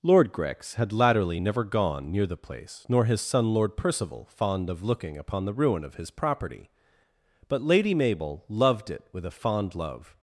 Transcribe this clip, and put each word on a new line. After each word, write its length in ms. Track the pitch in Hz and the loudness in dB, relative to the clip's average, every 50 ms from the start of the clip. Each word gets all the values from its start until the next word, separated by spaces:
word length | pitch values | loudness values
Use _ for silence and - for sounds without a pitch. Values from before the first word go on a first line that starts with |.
| - | 6
Lord 280 | 165 185 185 151 98 | 8 8 8 6 4
Grex 440 | - - 82 71 65 - - - - | 0 -4 -4 -4 -4 -8 -12 -10 -2
had 160 | 113 117 98 | -2 -2 0
latterly 480 | 107 110 123 120 117 107 95 87 85 85 | 2 4 4 6 6 4 2 2 0 0
never 240 | 90 104 104 120 | -2 0 0 -2
gone 480 | 113 98 - 110 101 85 73 69 67 76 | -4 0 0 2 2 2 0 -4 -6 -4
near 160 | 87 101 101 | -2 -2 -2
the 120 | 87 87 - | -2 -4 -10
place, 480 | - - 69 58 - - - - - - | -10 -14 -14 -14 -14 -16 -20 -18 -4 0
nor 160 | 123 123 113 | 2 2 4
his 160 | 117 117 98 | 2 0 0
son 320 | - - - 127 117 113 | -2 0 0 2 2 2
Lord 240 | 110 110 110 101 - | 2 2 2 0 -2
Percival 500 | - - 180 156 - - 78 64 58 55 _ | -2 -4 -2 -2 -2 -6 -8 -8 -16 -16 _
fond 400 | _ - 110 101 95 95 92 87 | _ -4 -2 -2 0 -2 -2 -4
of 120 | 90 82 | -6 -4
looking 360 | 95 113 120 - - 80 73 73 | -2 -2 -2 -2 -4 -10 -10 -10
upon 260 | 73 - 101 98 95 | -8 -6 -6 -4 -4
the 80 | 101 | -4
ruin 320 | 101 127 151 139 101 82 73 | -2 0 0 0 0 0 -4
of 120 | 69 - | -8 -10
his 140 | - 85 - | -12 -12 -12
property. 600 | _ - - 151 139 - - 76 60 - - _ _ _ _ _ _ _ _ _ _ _ _ _ _ _ - _ | _ -6 -4 -4 -4 -4 -8 -12 -12 -14 -20 _ _ _ _ _ _ _ _ _ _ _ _ _ _ _ -6 _
But 100 | 143 131 | -4 -2
Lady 340 | 139 151 175 196 208 208 190 | 2 4 4 4 4 2 2
Mabel 520 | 156 135 120 101 78 78 73 73 85 _ - | 2 2 2 2 0 -4 -8 -8 -10 _ -8
loved 420 | 107 110 131 135 127 104 - - | 0 2 4 4 4 2 -4 -10
it 160 | 80 - _ _ | -10 -10 _ _
with 140 | - 92 87 | -12 -10 -10
a 40 | 87 | -10
fond 440 | - - - 117 107 104 101 92 87 | -12 -4 -2 -2 0 0 -2 -4 -4
love. 420 | 87 82 76 64 60 - - _ _ _ _ | -6 -8 -8 -8 -12 -16 -20 _ _ _ _